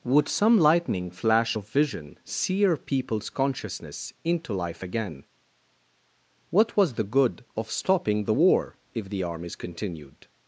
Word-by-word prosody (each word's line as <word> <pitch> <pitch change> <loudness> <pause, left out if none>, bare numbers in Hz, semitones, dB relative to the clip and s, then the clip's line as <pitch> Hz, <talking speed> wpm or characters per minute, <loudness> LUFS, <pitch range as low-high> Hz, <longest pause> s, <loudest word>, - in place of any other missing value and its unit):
Would 140 +4 +3
some 225 +2 +4
lightning 155 - +3
flash 110 +5 +2
of 105 -2 -5
vision 125 - -1
sear 190 -3 +1
people's 125 -5 -3
consciousness 135 -1 -4
into 165 -7 -1
life 90 -1 -4
again? 90 -7 -4 1.3
What 215 +5 +3
was 190 -10 +4
the 110 - -1
good 125 +3 +1
of 110 0 -4
stopping 105 - +1
the - - +1
war - - +3 0.2
if 105 -4 -4
the 100 -1 -3
armies 85 -1 -5
continued? 85 -6 -8
115 Hz, 135 wpm, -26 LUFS, 95-150 Hz, 1.3 s, some